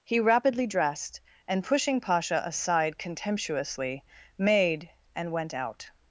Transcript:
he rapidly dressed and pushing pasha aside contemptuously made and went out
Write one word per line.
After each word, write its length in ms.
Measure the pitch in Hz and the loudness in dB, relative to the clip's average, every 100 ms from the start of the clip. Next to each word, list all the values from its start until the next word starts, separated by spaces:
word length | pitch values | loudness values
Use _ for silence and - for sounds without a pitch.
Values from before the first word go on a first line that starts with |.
he 160 | - 233 | 0 2
rapidly 460 | 220 240 269 254 | 4 4 4 0
dressed 560 | 247 185 151 147 - - _ _ - | 0 2 0 0 -10 -14 _ _ -2
and 160 | 190 | -2
pushing 380 | - 277 285 262 | 2 0 2 0
pasha 400 | - 175 160 165 | 2 0 2 -2
aside 540 | - - - 170 156 156 | -2 -4 0 2 2 -2
contemptuously 1040 | 175 165 208 208 - 143 143 - 131 135 _ - - | -8 -6 -4 -4 -2 -4 -4 -4 -6 -6 _ -20 -20
made 540 | - 196 208 180 156 165 _ _ | -2 2 4 4 0 -8 _ _
and 180 | - 170 | -8 -4
went 220 | 165 160 | -4 -4
out 380 | 131 123 107 - _ _ | -6 -6 -8 -18 _ _